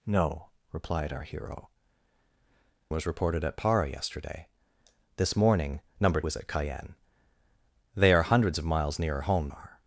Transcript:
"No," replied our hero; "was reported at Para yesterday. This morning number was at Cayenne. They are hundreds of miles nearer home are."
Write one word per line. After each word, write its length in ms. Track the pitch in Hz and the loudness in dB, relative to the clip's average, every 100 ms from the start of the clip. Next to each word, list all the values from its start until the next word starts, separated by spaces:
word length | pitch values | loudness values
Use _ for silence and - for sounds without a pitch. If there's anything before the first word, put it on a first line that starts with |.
"No," 440 | - 101 80 76 - _ _ | 0 0 0 -2 -14 _ _
replied 420 | 82 - 85 76 | -14 -6 -4 -4
our 100 | 69 | -8
hero; 460 | 73 - - - - _ _ _ _ _ _ _ _ _ _ _ _ | -10 -10 -10 -14 -16 _ _ _ _ _ _ _ _ _ _ _ _
"was 160 | 80 | -6
reported 380 | 87 - 85 82 | -4 -2 -2 0
at 140 | 78 - | -4 -2
Para 320 | 110 110 73 | 0 2 0
yesterday. 580 | 65 - - - 82 - _ _ _ _ _ _ - | -6 -10 -10 -10 -12 -14 _ _ _ _ _ _ -4
This 180 | 92 | 0
morning 460 | 104 110 98 71 73 _ - | 4 4 4 0 -6 _ 2
number 220 | 95 82 | 2 2
was 160 | 80 - | -2 -6
at 120 | - | -6
Cayenne. 460 | 82 73 65 - - _ _ _ _ _ _ _ _ _ | -4 -4 -6 -12 -20 _ _ _ _ _ _ _ _ _
They 180 | - 95 | 4 6
are 100 | 85 | 6
hundreds 360 | 82 117 104 82 | 6 4 4 0
of 60 | |
miles 340 | 80 80 73 73 | 0 0 0 -2
nearer 240 | 80 69 | -2 -2
home 280 | 73 92 73 | 0 0 -2
are." 320 | 67 - - | -10 -18 -20